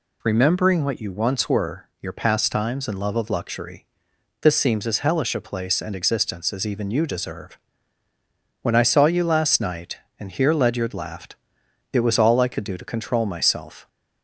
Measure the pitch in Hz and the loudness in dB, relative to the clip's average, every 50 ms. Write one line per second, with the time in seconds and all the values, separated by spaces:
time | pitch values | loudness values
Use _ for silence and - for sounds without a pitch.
0 | _ _ _ _ _ 113 107 113 127 151 180 180 185 185 185 170 143 139 127 - | _ _ _ _ _ 0 4 4 4 4 4 4 2 2 2 2 0 -2 -4 -4
1 | 110 101 90 101 110 123 135 131 - - 143 110 90 78 80 92 - _ _ _ | -6 -6 -4 0 0 0 0 0 0 0 2 2 2 0 -6 -10 -14 _ _ _
2 | - 95 - - - 113 107 107 - - - 110 107 113 127 139 131 - 101 95 | -10 -8 -8 -2 0 0 2 2 0 -2 -2 -2 -2 -2 -4 -4 -6 -6 -6 -2
3 | 98 104 101 117 104 - 104 87 87 - - - 85 90 90 - _ _ _ _ | -4 -2 -2 -2 -2 0 -2 -4 -4 -6 -10 -10 -10 -10 -12 -16 _ _ _ _
4 | _ _ _ _ _ _ _ _ - 156 - - - 127 113 107 104 117 107 - | _ _ _ _ _ _ _ _ 4 4 4 4 0 0 0 0 -2 -2 -4 0
5 | - 147 175 170 139 - - 107 - - - 95 92 92 - - - 107 98 92 | 0 0 0 0 -2 -2 -4 -6 -6 -6 -6 -6 -4 -4 -4 -4 -4 -6 -6 -4
6 | - - 113 - - - 92 85 - - 104 95 95 107 101 98 104 98 107 139 | -2 -2 0 0 -2 -4 -6 -6 -6 -6 -6 -4 -4 -4 -4 -2 -4 -2 0 0
7 | 165 143 90 87 - 92 82 82 82 85 - _ _ _ _ _ _ _ _ _ | 0 0 -4 -6 -6 -8 -10 -12 -14 -16 -18 _ _ _ _ _ _ _ _ _
8 | _ _ _ _ _ _ _ _ _ _ _ _ _ 123 113 117 117 - - 156 | _ _ _ _ _ _ _ _ _ _ _ _ _ 4 4 4 4 6 6 6
9 | 143 160 175 175 175 170 160 156 156 - - - 107 92 87 85 87 - - - | 6 6 4 0 0 2 2 0 2 0 0 0 -2 -2 -4 -6 -10 -12 -14 -16
10 | _ _ _ _ 104 95 - - 131 143 165 156 131 120 120 120 117 117 - 90 | _ _ _ _ -12 -10 -2 0 2 2 4 4 2 2 2 0 -4 -4 -4 -6
11 | 80 82 85 85 - - - _ _ _ _ _ _ _ _ _ _ _ - 123 | -8 -8 -10 -12 -14 -20 -20 _ _ _ _ _ _ _ _ _ _ _ 0 2
12 | 117 120 - - 110 113 120 127 127 123 - - 104 - 92 87 - - - 113 | 2 4 4 6 6 6 6 4 2 2 0 -4 -4 -4 -6 -6 -6 -6 -6 -6
13 | - - 127 117 113 104 87 82 - - - 80 80 78 - - - _ _ _ | -2 -2 -2 0 0 -2 -2 0 0 0 0 -2 -8 -12 -18 -20 -20 _ _ _
14 | _ _ _ _ | _ _ _ _